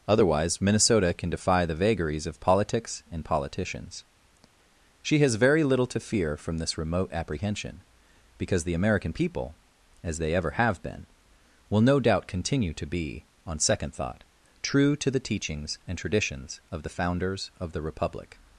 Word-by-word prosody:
Otherwise 80 +3 +4
Minnesota 100 -2 +6
can 85 - -6
defy 90 +2 +2
the 85 -1 -4
vagaries 80 -5 0
of - - -8
politics 105 +5 +1
and 80 -3 -9
politicians. - - -5 1.0
She 155 - +3
has 140 -6 +5
very 140 +8 +6
little 130 -3 +3
to 115 - -4
fear 90 -10 -2
from 80 +1 -6
this 80 - -2
remote 85 +4 -2
apprehension, 85 +5 -6 0.5
because - - -1
the 90 -1 -2
American 95 -2 +1
people, 165 - -4 0.5
as 80 -2 -5
they 80 -1 -2
ever 90 -3 0
have - - +1
been, - - -12 0.6
will 105 +1 +3
no 135 +4 +7
doubt 120 -3 +3
continue 95 - -1
to 75 - -8
be, 80 -6 -6 0.2
on 80 -2 -8
second - - +2
thought, - - -8 0.4
true 140 +1 +4
to 140 - 0
the 135 0 0
teachings 80 -10 -5
and 90 -3 -7
traditions 75 -13 -2
of 75 - -8
the 80 - -9
founders 90 +2 -3
of 90 -3 -7
the - - -6
republic. 80 0 -6
90 Hz, 160 wpm, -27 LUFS, 80-110 Hz, 1.0 s, no